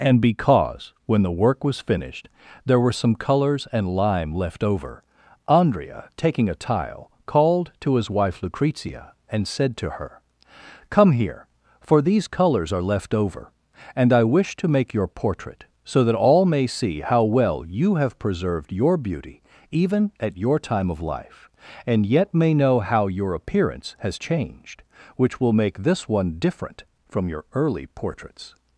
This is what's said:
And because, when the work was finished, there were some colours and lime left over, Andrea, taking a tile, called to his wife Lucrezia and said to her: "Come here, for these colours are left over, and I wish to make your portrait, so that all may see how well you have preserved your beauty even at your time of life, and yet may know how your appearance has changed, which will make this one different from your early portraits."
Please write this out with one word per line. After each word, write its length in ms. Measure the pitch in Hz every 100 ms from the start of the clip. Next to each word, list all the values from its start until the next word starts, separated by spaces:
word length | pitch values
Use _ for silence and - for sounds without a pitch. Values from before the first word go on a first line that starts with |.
And 180 | 139 123
because, 720 | 120 104 - 123 65 60 - _
when 160 | - 107
the 100 | 92
work 320 | 87 113 131
was 160 | 147 127
finished, 480 | - - 65 - - _ - -
there 140 | - 123
were 120 | 120
some 220 | - 120
colours 540 | 110 - 139 139 143 -
and 240 | 117 95
lime 380 | 92 104 92 78
left 300 | 85 87 -
over, 400 | 104 98 - - _ _ _ _ -
Andrea, 640 | 160 175 90 69 - - -
taking 320 | 165 143 107
a 60 |
tile, 560 | 80 - 107 64 - - _ -
called 440 | 147 156 175 170 _
to 160 | 143 127
his 120 | 104
wife 320 | 101 98 -
Lucrezia 680 | 92 - 147 - - - - _ _
and 180 | 107 98
said 300 | - 139 113
to 240 | 95 -
her: 180 | 71 - _ _ _ - - - _
"Come 220 | - 202
here, 340 | 120 95 - - _ _ _
for 200 | - 151
these 260 | 147 208 -
colours 460 | - 185 117 80
are 80 | 92
left 320 | 92 101 -
over, 380 | 110 101 - - _ _ _ -
and 160 | - 123
I 120 | 123
wish 320 | 113 156 196
to 120 | - 175
make 240 | 139 123
your 140 | 110
portrait, 600 | 92 - 110 - - - - _
so 180 | - 143
that 120 | 117
all 320 | 113 117 165 190
may 180 | 147
see 360 | 123 - 113 76
how 220 | - 120
well 400 | 110 120 110 71
you 340 | 80 95 190 175
have 200 | 135 -
preserved 560 | 107 87 90 85 76
your 240 | 95 143 180
beauty 460 | 107 76 - - _ _ _
even 440 | 160 185 208 208 _
at 160 | 110
your 220 | 90 113 156
time 320 | - 107 90
of 100 | 78
life, 480 | 80 67 - - - _ - -
and 220 | - 113 101
yet 260 | 135 202
may 220 | 165 165
know 240 | 151 135 123
how 260 | 92 113
your 300 | 101 92 98
appearance 600 | 85 - 202 131 64 - -
has 180 | 104
changed, 680 | - - 165 107 - - - _ _ - -
which 240 | 127 -
will 120 | 123
make 260 | 110 104 -
this 280 | 104 180 -
one 320 | 107 92 82
different 460 | 175 - 92 - - _ _
from 180 | 107 90
your 160 | 78 -
early 320 | 127 156 90
portraits." 680 | 67 - 98 - - - - _ _